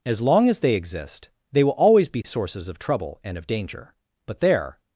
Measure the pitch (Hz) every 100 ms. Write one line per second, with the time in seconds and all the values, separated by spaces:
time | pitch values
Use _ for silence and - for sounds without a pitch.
0 | 127 110 123 180 247 214 139 104 85 85
1 | 71 - - _ _ 143 139 139 190 220
2 | 170 123 - 120 95 101 87 82 - 127
3 | 80 - 104 90 78 110 90 - - _
4 | _ _ - 107 180 135 69 - _